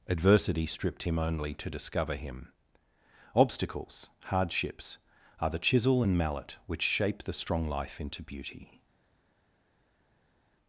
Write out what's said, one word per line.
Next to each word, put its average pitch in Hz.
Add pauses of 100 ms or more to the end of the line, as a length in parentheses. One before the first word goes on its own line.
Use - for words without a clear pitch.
Adversity 87
stripped -
him 82
only 78
to -
discover 76
him. 67 (840)
Obstacles, - (180)
hardships, - (420)
are 80
the 85
chisel 127
and 95
mallet 76 (100)
which 85
shape -
the 92
strong 82
life 69
into 76
beauty. - (1900)